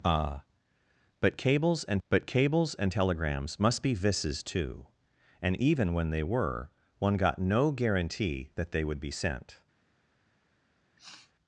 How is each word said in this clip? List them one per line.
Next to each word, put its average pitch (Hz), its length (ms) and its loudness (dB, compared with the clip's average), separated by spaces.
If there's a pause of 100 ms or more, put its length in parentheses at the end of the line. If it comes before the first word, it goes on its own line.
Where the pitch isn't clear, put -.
Ah 76 400 0 (760)
but - 180 2
cables 147 460 0
and 98 240 0
but 190 180 2
cables 147 480 0
and 98 180 0
telegrams 80 680 0
must 110 220 2
be 131 120 0
vises 92 500 -2
too 64 420 -6 (560)
and 90 160 0
even 127 360 2
when 82 180 0
they 78 100 0
were, 76 480 -2 (300)
one 101 180 2
got 92 220 2
no 107 320 2
guarantee 92 840 0
that 85 160 -4
they 78 120 0
would 76 160 -2
be 73 100 -6
sent! - 520 -6 (1900)